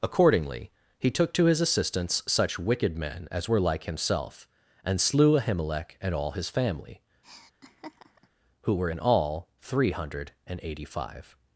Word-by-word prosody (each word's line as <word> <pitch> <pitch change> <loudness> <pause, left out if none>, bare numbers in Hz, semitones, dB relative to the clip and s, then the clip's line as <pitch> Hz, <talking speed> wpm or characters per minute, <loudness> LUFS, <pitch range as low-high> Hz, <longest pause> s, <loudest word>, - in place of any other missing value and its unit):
Accordingly, 80 - +3 0.3
he 130 - +1
took 170 +7 +1
to 175 - +4
his 165 0 +5
assistance 95 - +1
such - - +2
wicked 100 -4 0
men 75 -4 -7
as 90 +3 -5
were 115 -2 +3
like 85 -3 0
himself, 80 -3 -3 0.4
and 95 -1 -1
slew 150 +1 +6
Ahimelech 85 - -3
and 95 -2 -2
all 75 0 -3
his - - -5
family, - - -3 1.6
who - - 0
were 90 -2 -1
in 80 0 -5
all 85 -7 +1
three 130 0 +1
hundred 70 -3 -8
and 90 -1 -8
eighty 75 -2 -8
five. - - -10
90 Hz, 150 wpm, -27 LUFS, 80-125 Hz, 1.6 s, slew